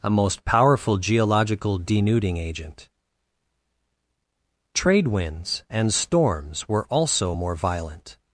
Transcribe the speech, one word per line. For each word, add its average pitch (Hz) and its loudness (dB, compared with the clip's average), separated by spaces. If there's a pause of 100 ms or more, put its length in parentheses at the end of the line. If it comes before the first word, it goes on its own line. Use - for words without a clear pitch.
A 107 -2
most 101 0
powerful 117 4
geological 107 0
denuding 101 0
agent. 80 -10 (1800)
Trade 190 2
winds 85 -4
and 110 0
storms 80 0
were 107 -2
also 123 0
more 87 -4
violent. 82 -6 (160)